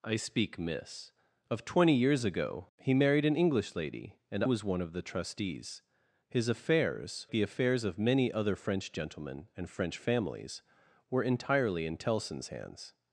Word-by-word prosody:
"I 110 0 -1
speak, 110 -1 -1
miss, 85 -2 -7 0.4
of 115 -1 -3
twenty 170 +2 +6
years 135 +1 +4
ago. 100 -6 -3
He 130 - +1
married 140 +2 +5
an 150 0 +4
English 170 -5 +2
lady - - -7
and - - -1
was 120 -4 +2
one 95 -3 -1
of 85 -2 -6
the 90 - -6
trustees. - - -6 0.5
His 120 -1 0
affairs, 125 +8 0
the 110 -2 +2
affairs 125 +3 +1
of 100 -4 -4
many 125 +2 +4
other 105 -3 0
French 95 0 -4
gentlemen 70 +3 -8
and 90 -2 -8
French 90 -4 -4
families, 120 -4 -2 0.5
were 130 0 +1
entirely 125 -8 +1
in 80 0 -5
Tellson's 90 - -3
hands. - - -12
115 Hz, 160 wpm, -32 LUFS, 95-130 Hz, 0.5 s, twenty